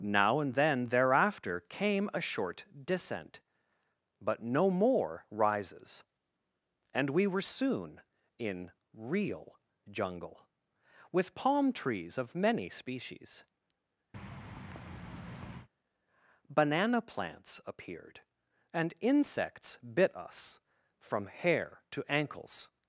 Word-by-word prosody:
Now 100 +7 +5
and 140 -5 -2
then 140 -4 +4
thereafter 130 - +4
came 200 - 0
a 190 - -2
short - - -3 0.2
descent, 185 -1 -4 0.8
but - - -2
no 145 +12 +3
more 215 +8 +2
rises, 105 -3 -1 0.9
and 135 +2 +1
we 185 +7 +4
were 195 0 0
soon 245 - -2 0.4
in 90 -6 -6 0.2
real 175 - -4 0.3
jungle, 90 -3 -6 0.6
with 185 +1 +1
palm 270 +1 +3
trees 95 - -4
of 130 -1 -5
many 215 +5 +1
species. 125 -2 -10 3.0
Banana 155 +11 +4
plants 85 - -8
appeared; - - -14 0.5
and 165 0 0
insects 280 +6 +1
bit 120 -2 +2
us - - -12 0.4
from - - -4
hair - - 0
to - - -5
ankles. 145 0 -2
145 Hz, 95 wpm, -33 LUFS, -, 3.0 s, Now